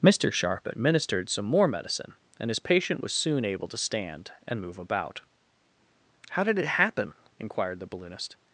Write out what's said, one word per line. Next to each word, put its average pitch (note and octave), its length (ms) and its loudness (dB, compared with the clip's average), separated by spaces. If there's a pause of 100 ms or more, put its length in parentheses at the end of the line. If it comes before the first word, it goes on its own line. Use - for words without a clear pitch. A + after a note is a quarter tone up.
Mister - 280 6
Sharp - 340 -2
administered A2+ 640 0
some - 160 -4
more E3+ 220 4
medicine - 460 -4 (260)
and A#2 100 -2
his A2+ 80 0
patient - 460 0
was - 100 -4
soon C#3+ 320 2
able G2 220 -2
to - 100 -10
stand, E2+ 540 -4 (180)
and A2+ 140 -4
move F2+ 160 -8
about. F2+ 420 -4 (1080)
"How F#3 140 0
did G#3+ 140 2
it D3+ 220 0
happen?" B2 320 0 (260)
inquired F#2 420 -4
the F#2 60 -8
balloonist. F2+ 520 -10 (160)